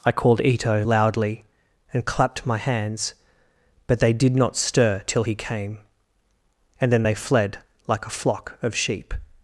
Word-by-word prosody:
I 120 Hz, -, +4 dB
called 120 Hz, -2 st, +3 dB
Ito 115 Hz, -5 st, +2 dB
loudly, 110 Hz, 0 st, +1 dB, 0.5 s
and 120 Hz, -2 st, -2 dB
clapped 130 Hz, 0 st, -1 dB
my 115 Hz, -2 st, 0 dB
hands, 110 Hz, -3 st, -3 dB, 0.7 s
but -, -, +2 dB
they 115 Hz, 0 st, +5 dB
did 130 Hz, +2 st, +3 dB
not 125 Hz, -3 st, +2 dB
stir 105 Hz, -6 st, +2 dB
till 115 Hz, -, +1 dB
he 115 Hz, -1 st, -2 dB
came, 105 Hz, -1 st, -7 dB, 1.0 s
and 130 Hz, -2 st, +2 dB
then 115 Hz, -2 st, +4 dB
they 110 Hz, 0 st, +2 dB
fled 110 Hz, -2 st, 0 dB, 0.3 s
like -, -, -1 dB
a -, -, -12 dB
flock -, -, -3 dB
of -, -, -2 dB
sheep. -, -, -2 dB
115 Hz, 160 wpm, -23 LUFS, 110-120 Hz, 1.0 s, they